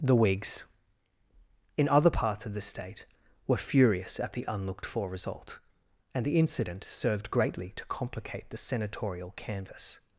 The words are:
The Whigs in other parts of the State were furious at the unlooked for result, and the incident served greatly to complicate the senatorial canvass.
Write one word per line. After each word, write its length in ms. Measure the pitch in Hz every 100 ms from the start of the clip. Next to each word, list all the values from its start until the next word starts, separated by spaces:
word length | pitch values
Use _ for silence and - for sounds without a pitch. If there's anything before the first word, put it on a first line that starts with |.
The 120 | 139
Whigs 480 | 123 107 95 - - - _ _ _ _ _ _ - _ _ _ -
in 100 | 143
other 220 | 143 160
parts 380 | - 113 104 110
of 80 |
the 60 | 104
State 440 | - - 92 101 - _ _ _
were 240 | - 120 -
furious 500 | 135 123 90 90 -
at 140 | 107
the 120 | - -
unlooked 380 | 104 95 92
for 220 | - 117 98
result, 520 | 92 - - - - _ _ _ _ _
and 100 | 135
the 140 | 117 165
incident 440 | 160 - 98 92
served 460 | - - 123 104 -
greatly 400 | 127 101 - 92
to 100 | -
complicate 640 | - - 127 - - 107 -
the 80 | 113
senatorial 760 | - 120 104 - 107 90 90
canvass. 680 | - - 98 92 - - - _